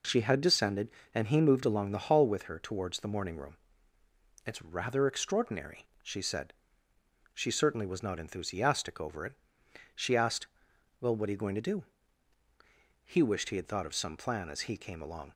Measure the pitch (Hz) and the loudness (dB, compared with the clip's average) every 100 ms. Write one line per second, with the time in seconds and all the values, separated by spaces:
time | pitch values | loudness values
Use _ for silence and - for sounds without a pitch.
0 | - 123 107 135 139 - 104 101 110 - | 2 2 4 4 4 4 2 0 -4 -8
1 | - 113 107 151 156 131 120 107 98 101 | -6 -2 2 6 6 6 4 0 0 -4
2 | - 156 131 98 - 80 - 101 90 - | 4 6 6 2 -4 -12 -6 -4 -4 -4
3 | 104 104 92 82 71 78 _ _ _ _ | -4 -4 -4 -6 -12 -16 _ _ _ _
4 | _ _ _ _ - - 85 87 107 131 | _ _ _ _ -12 -12 -6 -4 -2 2
5 | 139 - - 196 240 95 71 - - _ | 2 2 0 0 0 -4 -8 -16 -20 _
6 | - 101 - 82 69 - _ _ _ _ | -8 -6 -4 -4 -6 -16 _ _ _ _
7 | _ _ _ - 131 - 151 120 98 92 | _ _ _ -6 -2 2 2 2 -4 -4
8 | 104 85 82 92 85 92 131 139 - - | -4 -6 -8 -8 -6 0 2 2 -4 -8
9 | 76 78 95 - _ _ _ - - - | -8 -6 -10 -12 _ _ _ -20 -20 -6
10 | - 120 117 - - _ _ _ _ _ | 2 4 4 0 -8 _ _ _ _ _
11 | 123 113 104 98 104 101 123 208 - _ | 0 0 0 0 -2 -2 -2 -4 -6 _
12 | _ _ _ _ _ _ _ _ _ _ | _ _ _ _ _ _ _ _ _ _
13 | _ 175 127 98 - 98 82 101 82 - | _ 2 4 2 0 -4 -4 -4 -4 -4
14 | 87 80 - 113 82 73 - 104 - 85 | -6 -6 -4 -4 -4 -8 -6 -6 -8 -10
15 | 76 82 71 | -10 -10 -12